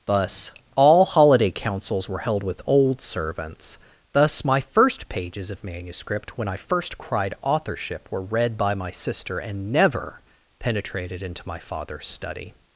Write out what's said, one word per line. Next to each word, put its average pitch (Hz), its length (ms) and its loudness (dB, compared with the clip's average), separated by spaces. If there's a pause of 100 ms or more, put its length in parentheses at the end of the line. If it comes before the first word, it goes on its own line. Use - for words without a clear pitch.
Thus, 98 460 2 (240)
all 160 300 8
holiday 131 460 6
councils 98 580 -4
were 95 100 -4
held 104 240 -2
with 95 220 -6
old 135 360 4
servants; 80 760 -4 (360)
thus, 147 300 4
my 135 160 2
first - 500 2
pages 95 420 -8
of 95 120 -10
manuscript, 90 760 -8
when 113 100 -4
I 95 100 -6
first - 400 -4
cried 101 440 -4
authorship, - 680 -6
were 98 100 -4
read 113 360 -2
by 101 160 0
my 92 180 -6
sister, - 480 -4
and 98 320 -6
never 127 500 0 (380)
penetrated 95 640 -6
into 90 260 -8
my 85 120 -8
father's 76 480 -8
study. - 460 -8 (220)